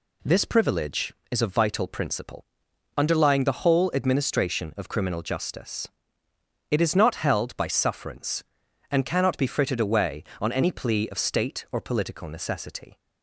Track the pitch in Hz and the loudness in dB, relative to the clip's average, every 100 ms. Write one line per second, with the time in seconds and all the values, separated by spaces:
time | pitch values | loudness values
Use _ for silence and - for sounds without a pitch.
0 | _ _ - 185 - 226 175 90 76 - | _ _ 0 0 4 2 4 0 -2 -4
1 | - - _ 117 107 104 110 - 92 - | -8 -12 _ -2 0 2 2 0 -4 -2
2 | 87 - - - _ _ _ _ _ - | -4 -4 -10 -14 _ _ _ _ _ -2
3 | 151 160 151 139 131 127 175 165 185 139 | 2 4 4 4 2 2 4 4 4 2
4 | 131 131 - - 90 - 80 87 92 113 | 2 2 2 0 0 -2 -6 -8 -4 -2
5 | 95 85 80 82 - - - - - _ | 0 -2 -4 -6 -6 -10 -12 -10 -12 _
6 | _ _ _ _ _ _ _ 151 160 185 | _ _ _ _ _ _ _ 0 2 4
7 | 226 - 156 107 120 - 85 - 120 - | 2 2 0 2 0 -4 -2 0 -2 -4
8 | 78 65 - - - _ _ _ _ 139 | -12 -10 -8 -8 -10 _ _ _ _ 0
9 | 131 180 185 - 131 - 139 117 101 107 | 0 0 0 2 0 0 0 0 2 2
10 | 87 73 - - 107 113 170 - 123 107 | 2 -4 -14 -4 -2 2 0 0 0 0
11 | 107 - - 120 120 - - 120 - 120 | 0 -4 -2 -2 -2 -6 -6 -6 -2 -2
12 | 95 - 80 80 - 95 - - - - | -2 -6 -10 -8 -6 -6 -8 -12 -16 -20
13 | _ _ | _ _